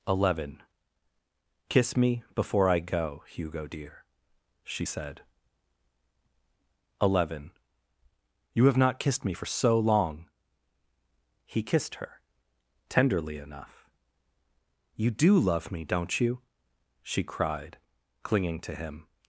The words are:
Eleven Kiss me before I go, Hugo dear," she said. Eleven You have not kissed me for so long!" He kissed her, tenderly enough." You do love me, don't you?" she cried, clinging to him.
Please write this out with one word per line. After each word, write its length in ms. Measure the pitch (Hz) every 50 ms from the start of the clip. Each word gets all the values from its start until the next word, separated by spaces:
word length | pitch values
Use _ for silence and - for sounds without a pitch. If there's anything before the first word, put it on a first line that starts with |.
| _
Eleven 560 | - 95 95 98 92 87 80 76 71 73 - - _ _ _ _ _ _ _ _ _ _ _ _ _ _ _ _ _ _ _ _ _
Kiss 260 | - 127 120 - -
me 280 | 127 123 123 120 117 - _ _
before 340 | - - - - 104 95
I 120 | 92 90 87
go, 420 | 85 87 - 85 82 78 71 - -
Hugo 400 | - - - 82 80 80 80 78
dear," 360 | 73 - 78 73 76 - - _ _ _ _ _ _ _ _ _ _ _ _ _
she 200 | - - -
said. 420 | 85 - - - 73 73 73 - - _ _ _ _ _ _ _ _ _ _ _ _ _ _ _ _ _ _ _ _ _ _ _ _ _ _ _ _ _ _ _ _ _ _ _
Eleven 480 | 104 98 98 92 85 78 82 78 73 87 _ _ _ _ _ _ _ _ _ _ _ _ _ _ _ _ _ _ _ _ _
You 120 | 113 123
have 100 | 139 123
not 240 | 131 131 131 123 -
kissed 240 | - 143 127 - -
me 80 | 101
for 160 | 85 - -
so 320 | - - - - 120 113 113
long!" 500 | 110 110 107 107 92 80 78 80 85 _ _ _ _ _ _ _ _ _ _ _ _ _ _ _ _ _ _ _ _ _ _ _ _
He 160 | _ - 117
kissed 320 | 110 - - 151 - - -
her, 260 | - - - - - _ _ _ _ _ _ _ _ _ _ _ _ _ _
tenderly 500 | - - 135 135 104 85 78 78 76 73
enough." 500 | 71 73 73 71 - - - - _ _ _ _ _ _ _ _ _ _ _ _ _ _ _ _ _ _ _ _ _ _ _
You 160 | - 107 117
do 260 | 110 - 151 185 208 185
love 320 | 110 90 85 82 - -
me, 140 | 95 82 80
don't 360 | - - 87 87 90 - -
you?" 220 | 120 117 127 127 _ _ _ _ _ _ _ _ _ _ _ _
she 200 | _ - - 101
cried, 560 | 92 - - - 90 78 78 73 71 80 - _ _ _ _ _ _ _ _ _ _
clinging 360 | - 110 101 92 85 82 78
to 120 | - - 80
him. 320 | 76 82 78 73 80 80 _ _ _ _